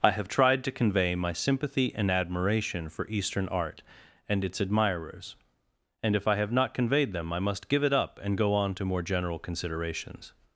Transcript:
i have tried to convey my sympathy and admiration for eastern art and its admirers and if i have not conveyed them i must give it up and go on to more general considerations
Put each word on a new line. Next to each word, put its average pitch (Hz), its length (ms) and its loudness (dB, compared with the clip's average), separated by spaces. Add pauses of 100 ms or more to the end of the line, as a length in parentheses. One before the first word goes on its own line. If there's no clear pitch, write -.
i 107 80 6
have 98 160 -4
tried 131 360 4
to 135 80 -4
convey 95 420 2
my 90 180 -2
sympathy 135 600 0
and 101 160 2
admiration 90 800 0
for - 180 -6
eastern 98 420 -2
art 87 340 -2 (440)
and 101 160 0
its 92 160 -4
admirers 95 760 -2 (680)
and 104 140 2
if 98 120 2
i 104 100 4
have 104 140 0
not 127 220 0
conveyed 127 400 0
them 85 180 -4
i 85 80 -2
must 98 300 -2
give 143 140 2
it 139 100 2
up 120 300 -2
and 101 140 0
go 104 160 4
on 101 220 2
to 98 100 -2
more 92 180 0
general 90 340 0
considerations 82 960 -6 (220)